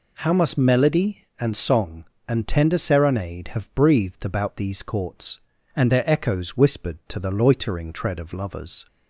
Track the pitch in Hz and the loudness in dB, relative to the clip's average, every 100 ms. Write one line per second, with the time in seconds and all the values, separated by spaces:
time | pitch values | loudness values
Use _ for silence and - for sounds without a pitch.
0 | _ - 156 185 160 - 127 123 147 160 | _ -6 0 2 2 2 4 4 4 2
1 | 202 - _ - 117 104 - 123 90 82 | -2 -6 _ -6 -4 -2 2 2 0 -10
2 | - _ - 117 107 147 156 175 - 143 | -18 _ -4 -4 0 2 2 2 2 4
3 | 143 123 87 87 90 113 - - 151 135 | 4 0 -4 -10 -8 -8 -6 2 4 4
4 | 95 - 101 101 104 - 98 95 - 107 | 0 -6 -6 -4 -4 -4 -4 -4 -6 -6
5 | 92 - - - _ _ _ - 127 127 | -6 -8 -10 -10 _ _ _ 0 2 2
6 | 127 151 - 92 87 - 139 - 85 82 | 2 0 0 -4 -4 2 2 2 -8 -10
7 | _ 104 95 98 123 135 - 87 82 - | _ -6 -4 2 2 2 -2 -6 -8 -6
8 | 107 85 80 92 98 80 78 - - _ | -6 -6 -10 -8 -8 -10 -10 -12 -14 _